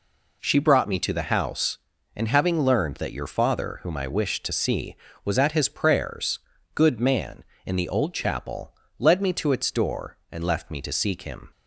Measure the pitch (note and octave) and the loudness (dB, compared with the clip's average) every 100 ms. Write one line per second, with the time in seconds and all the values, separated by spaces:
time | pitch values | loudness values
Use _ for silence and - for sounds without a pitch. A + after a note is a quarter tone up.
0 | _ _ _ _ - D3 D#3 C3 G#2 F#2+ | _ _ _ _ 0 2 6 4 4 -2
1 | - E2 D2+ G#2+ C#2 - - - _ _ | 0 -2 0 0 0 -4 -6 -6 _ _
2 | _ - A2 C#3+ E3+ E3 C3 A#2+ D#2 C2 | _ -6 2 2 2 2 4 4 2 -2
3 | D2 A#1 D2 - B2 B2 G1+ F#2+ F2+ D2 | -6 -4 -6 0 0 0 -4 -6 -6 -4
4 | C2+ E2+ G2+ - - - - G2 A#1 - | -2 -2 -2 -4 -6 -4 -2 -2 -4 -14
5 | - - - G2+ D3 D#3 C3 - - A2 | -20 -8 -2 2 2 2 -2 0 2 2
6 | A1+ - - - _ _ _ - D#3 A2+ | 0 -6 -8 -8 _ _ _ 2 4 4
7 | B2+ B2 A#1+ G#1 - _ - F#2 F2+ G2 | 0 0 -4 -14 -20 _ -4 -2 0 0
8 | D#3+ - G2+ C2 - G#1 - _ _ _ | -2 -2 -2 -2 -6 -10 -10 _ _ _
9 | C3+ F#3+ G3 F3 D3 C3 - - F2 G#1 | 4 4 2 0 0 0 0 0 0 -2
10 | G1+ - _ E2 E2+ D#2+ - D2+ C#2+ - | -8 -16 _ -4 0 0 -2 -8 -6 -2
11 | G#2 F2+ D2+ A#1+ - _ | -2 -2 -8 -12 -14 _